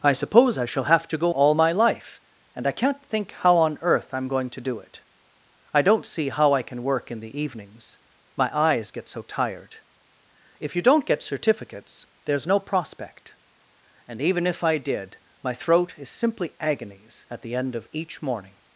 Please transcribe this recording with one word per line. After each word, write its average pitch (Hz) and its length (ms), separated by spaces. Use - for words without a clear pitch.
"I 143 100
suppose 214 440
I 123 80
shall 127 200
have 156 240
to 156 80
go 170 180
all 147 240
my 160 180
life, 196 480
and 127 140
I 135 40
can't 269 320
think 214 280
how 180 240
on 156 260
earth 156 320
I'm 131 140
going 131 220
to 131 120
do 120 180
it. - 240
I 147 80
don't 185 240
see 151 220
how 143 240
I 135 100
can 120 220
work 131 260
in 113 100
the 113 200
evenings, 113 580
my 131 180
eyes 151 380
get 113 160
so 110 140
tired. 104 540
If 156 160
you 175 60
don't 269 240
get 151 180
certificates - 840
there's 143 200
no 196 140
prospect. - 760
And 117 140
even 175 240
if 175 160
I 160 160
did 117 400
my 127 100
throat 175 440
is 143 120
simply 220 500
agonies 107 680
at 120 120
the 117 140
end 127 180
of 113 180
each 160 300
morning." 104 400